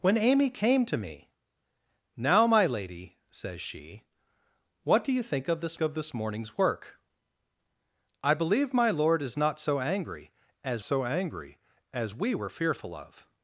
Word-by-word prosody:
When 190 Hz, +4 st, +4 dB
Amy 265 Hz, +5 st, +4 dB
came 250 Hz, +1 st, +2 dB
to -, -, -1 dB
me,' 85 Hz, -9 st, -10 dB, 0.9 s
Now, 185 Hz, -, +5 dB
my 220 Hz, -3 st, +6 dB
lady', 90 Hz, -, -6 dB
says -, -, -9 dB
she,' -, -, -10 dB, 0.8 s
what 220 Hz, -, +4 dB
do 275 Hz, -, -2 dB
you 255 Hz, -1 st, +1 dB
think 140 Hz, -, -4 dB
of 165 Hz, -1 st, 0 dB
this 165 Hz, 0 st, -5 dB
of 155 Hz, -1 st, 0 dB
this 155 Hz, 0 st, -6 dB
morning's 110 Hz, -1 st, -6 dB
work? -, -, -1 dB, 1.2 s
I 145 Hz, -, +4 dB
believe 205 Hz, -, +1 dB
my 240 Hz, -2 st, +4 dB
lord 160 Hz, -1 st, +2 dB
is 135 Hz, -1 st, -5 dB
not 150 Hz, 0 st, 0 dB
so 145 Hz, -2 st, 0 dB
angry 170 Hz, +7 st, -4 dB, 0.3 s
as 120 Hz, -5 st, -4 dB
so 135 Hz, +1 st, 0 dB
angry 160 Hz, +7 st, -4 dB, 0.3 s
as 115 Hz, -4 st, -4 dB
we 225 Hz, -, -2 dB
were -, -, -5 dB
fearful 160 Hz, -, -3 dB
of.' 75 Hz, -3 st, -16 dB
155 Hz, 160 wpm, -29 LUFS, -, 1.2 s, my